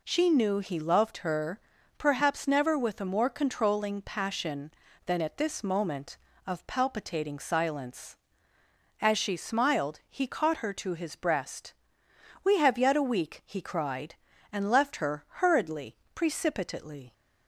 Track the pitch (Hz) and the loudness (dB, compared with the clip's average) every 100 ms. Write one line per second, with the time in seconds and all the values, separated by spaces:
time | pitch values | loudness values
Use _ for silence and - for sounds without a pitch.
0 | - - 359 294 214 202 196 170 156 185 | -2 2 6 6 4 0 -2 -6 2 4
1 | 220 - 170 156 156 202 _ _ _ _ | 2 -2 -2 -2 -2 -6 _ _ _ _
2 | 294 254 285 277 - 277 294 302 240 - | 0 4 2 2 2 2 4 2 0 -2
3 | 190 190 254 - 277 - 214 208 208 202 | -2 0 0 0 -2 2 0 2 -2 -6
4 | - - 196 - 165 143 147 _ _ - | -6 -4 -4 -4 -4 -6 -10 _ _ -14
5 | - 175 156 - 302 - 196 190 196 139 | -2 0 0 0 -2 -2 0 0 0 -4
6 | 143 - _ _ - 180 - 262 262 233 | -8 -18 _ _ -8 -8 -4 -2 0 -2
7 | - 160 151 143 - 165 165 147 127 - | -4 -4 -4 -6 -2 0 0 -2 -8 -12
8 | - - _ _ _ _ _ _ _ _ | -18 -20 _ _ _ _ _ _ _ _
9 | 214 214 - 175 - 226 269 247 143 - | 0 0 -2 -4 -2 0 2 2 0 -6
10 | _ - 262 - 311 320 214 196 190 165 | _ -6 -6 0 0 0 -4 -6 -6 -4
11 | 165 - 180 151 131 - - _ _ _ | -6 -2 0 0 -2 -14 -16 _ _ _
12 | _ _ - - 381 392 294 240 254 285 | _ _ -20 -2 2 6 4 4 2 4
13 | 269 220 156 - _ 196 - 175 147 131 | 2 0 -2 -8 _ -8 -4 -4 -2 -4
14 | 147 - _ _ _ 208 202 247 285 - | -8 -16 _ _ _ -4 4 4 2 -2
15 | 147 147 _ - 359 311 160 156 120 _ | -4 -4 _ 0 4 4 2 -6 -8 _
16 | _ - 330 - 320 254 185 - 151 143 | _ -2 -2 0 -2 -2 -6 -8 -10 -14
17 | 127 _ _ _ | -16 _ _ _